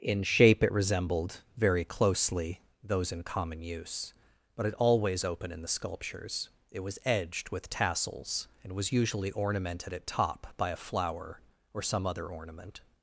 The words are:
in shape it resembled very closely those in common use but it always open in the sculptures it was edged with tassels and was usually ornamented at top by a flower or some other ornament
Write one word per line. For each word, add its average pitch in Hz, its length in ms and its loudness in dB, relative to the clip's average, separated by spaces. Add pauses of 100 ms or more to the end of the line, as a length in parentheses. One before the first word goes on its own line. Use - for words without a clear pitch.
in 104 220 0
shape 110 400 10
it 110 80 4
resembled 90 720 0 (160)
very 92 260 4
closely 90 760 0 (200)
those 95 300 -2
in 85 120 -8
common 82 380 -4
use 82 520 -8 (420)
but - 100 -4
it 107 100 0
always 107 500 4
open 87 260 -4
in 82 100 -10
the 80 60 -10
sculptures - 800 -8 (220)
it 98 80 -8
was 95 240 -8
edged 98 460 -2
with - 200 -6
tassels - 800 -4 (160)
and 92 100 -10
was 98 200 -2
usually 110 380 2
ornamented 98 600 -2
at 87 160 -8
top - 480 -2
by 90 140 0
a 82 80 -4
flower 85 640 -6 (320)
or - 80 -6
some 95 260 -2
other 87 200 -4
ornament 82 520 -12 (240)